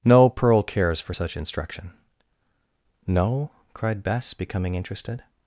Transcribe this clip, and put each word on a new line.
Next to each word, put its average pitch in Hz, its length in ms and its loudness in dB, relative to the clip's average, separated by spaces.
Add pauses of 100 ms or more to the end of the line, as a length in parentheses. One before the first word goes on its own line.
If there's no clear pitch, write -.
"No 123 260 8
pearl 117 340 2
cares 87 360 0
for - 140 -8
such - 240 -6
instruction." 80 560 -8 (1120)
"No?" 107 460 0 (220)
cried 110 300 -6
Bess, 117 300 -4
becoming 92 400 -4
interested. 90 480 -8 (240)